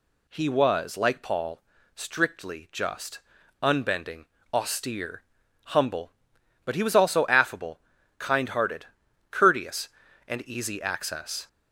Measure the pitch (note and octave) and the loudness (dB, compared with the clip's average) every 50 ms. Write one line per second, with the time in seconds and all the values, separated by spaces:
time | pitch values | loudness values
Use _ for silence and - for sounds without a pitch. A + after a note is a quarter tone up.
0 | _ _ _ _ _ _ - - D#3 D3 B2+ C3 C#3 C3 G2+ E2+ D#2+ - - F#2+ | _ _ _ _ _ _ -6 -4 -2 0 4 4 4 4 4 0 -2 -6 -4 0
1 | A2 A#2+ C3 - - - G2+ E2+ E2 D#2+ E2 _ _ _ _ _ _ _ _ - | 0 0 0 0 -4 -2 -2 -2 -2 -4 -8 _ _ _ _ _ _ _ _ -16
2 | - - - D#3+ E3 D#3+ - - - F#2 E2+ D#2+ D#2 _ - - G#2 E2+ - - | -14 -12 0 0 0 0 0 -10 -10 -10 -10 -10 -12 _ -6 -4 -4 -4 -4 -8
3 | - - - - _ _ _ _ _ _ _ _ - C#3 C#3+ C#3+ A#2 G#2 F#2+ F2 | -12 -14 -14 -16 _ _ _ _ _ _ _ _ 0 2 2 2 0 -2 -4 -4
4 | E2 D#2+ E2 E2 D#2+ _ _ _ _ _ - A#2+ G#2+ - - - - B2+ A#2 G#2 | -4 -12 -14 -14 -18 _ _ _ _ _ -2 -2 0 0 -6 -6 -6 -6 -6 -6
5 | F2+ D#2+ - - _ _ _ _ _ _ _ _ _ - - D3+ C3+ A#2+ F#2 E2 | -8 -8 -10 -16 _ _ _ _ _ _ _ _ _ 2 4 4 4 4 -2 -6
6 | E2+ - _ _ _ _ _ _ _ _ _ _ _ - B2 E3 A3 A3 - G#3+ | -8 -10 _ _ _ _ _ _ _ _ _ _ _ -6 -4 -2 -2 4 6 6
7 | F#3 F#3 - E3 C#3+ - B2 C3 B2+ - - F#2 F2+ E2 D#2+ _ _ _ _ _ | 6 6 2 0 2 6 6 6 6 4 -2 -10 -10 -12 -12 _ _ _ _ _
8 | _ _ _ _ - - C3+ C3+ C3 A#2+ - A#2+ A2+ F#2 D#2+ D#2+ - - _ _ | _ _ _ _ -2 0 0 0 0 -2 0 0 0 0 -2 -8 -14 -20 _ _
9 | _ _ _ _ _ _ - - G3+ F#3+ D#3 A2 E2 E2 - - - - _ _ | _ _ _ _ _ _ 2 6 6 6 6 4 -6 -8 -10 -10 -10 -10 _ _
10 | _ _ _ _ _ - A#2+ A#2+ A#2+ - A2+ A#2+ A2+ A2 G#2 G2+ E2+ F#2+ F2+ - | _ _ _ _ _ -8 -8 -8 -8 -8 -8 -6 -6 -6 -6 -6 -4 -6 -6 -4
11 | - - - D#2 D#2 - - - - _ _ _ _ _ | -6 -8 -8 -8 -8 -10 -10 -10 -10 _ _ _ _ _